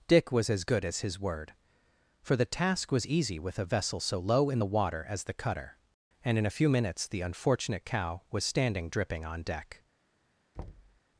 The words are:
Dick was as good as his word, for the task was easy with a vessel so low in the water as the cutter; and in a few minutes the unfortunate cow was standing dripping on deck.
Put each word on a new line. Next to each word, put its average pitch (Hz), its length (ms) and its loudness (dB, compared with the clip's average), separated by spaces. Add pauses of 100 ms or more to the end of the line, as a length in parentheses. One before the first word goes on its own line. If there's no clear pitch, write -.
Dick 165 240 8
was 117 180 2
as 98 140 0
good 101 220 2
as 85 160 -4
his 98 200 -4
word, 82 340 -4 (680)
for 139 140 2
the 117 100 2
task - 460 -2
was 127 140 2
easy 131 340 0
with 87 180 -6
a 104 60 -2
vessel 92 360 -2
so - 180 -2
low 120 320 2
in 127 100 2
the 107 80 2
water 92 420 0
as 101 180 -6
the - 80 -6
cutter; - 440 -6 (460)
and 117 140 2
in 107 80 4
a 104 60 2
few 156 180 2
minutes 120 380 2
the 92 140 -6
unfortunate 92 640 -2
cow 87 360 -4 (100)
was 104 140 -2
standing 95 440 0
dripping 82 360 -2
on 82 180 -6
deck. - 380 -8 (1400)